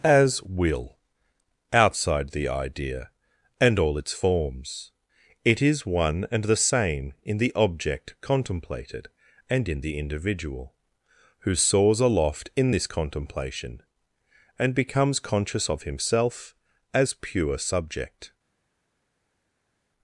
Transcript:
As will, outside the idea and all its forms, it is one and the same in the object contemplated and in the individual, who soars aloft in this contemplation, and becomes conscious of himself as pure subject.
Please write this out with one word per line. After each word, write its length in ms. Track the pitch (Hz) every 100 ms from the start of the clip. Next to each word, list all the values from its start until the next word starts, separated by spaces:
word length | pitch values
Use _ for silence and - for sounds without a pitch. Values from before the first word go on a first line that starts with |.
As 380 | 160 143 135 -
will, 560 | 95 92 85 65 60 _ _ _ _ _ _ _ _
outside 600 | 120 107 - - 76 69
the 160 | 73 67
idea 640 | 65 67 71 67 64 58 _ _ _ _ _
and 180 | 127 101
all 220 | 78 73
its 120 | -
forms, 800 | - 92 90 73 65 65 - - _ _ _ _ _
it 160 | 120 113
is 240 | 143 147
one 400 | 98 87 80 80 101
and 120 | 113
the 100 | 104
same 580 | 110 - 131 95 71 69 -
in 160 | - 104
the 160 | 123
object 640 | - 104 82 78 67 - -
contemplated 920 | - 135 123 87 - 64 - - - _ _ _ _
and 220 | 131 101
in 120 | 73
the 180 | 78 73
individual, 760 | 73 76 92 95 76 65 65 _ _ _ _ _ _ _
who 140 | -
soars 460 | 92 - 98 101 110
aloft 500 | 127 98 76 - - -
in 160 | 131
this 160 | 98
contemplation, 960 | - - 76 73 71 - 67 - 67 58 _ _ _ _ _ _ _ -
and 160 | 127
becomes 440 | 131 123 135 139 135
conscious 480 | - 104 101 110 -
of 160 | 78
himself 680 | 76 71 - 113 120 - - _ _ _ _
as 220 | 131 135
pure 420 | - - 95 76 69
subject. 760 | - 92 80 - 64 _ - _ _ _ _ _ _ _ _ _ _ _ _ _ _ _ _ _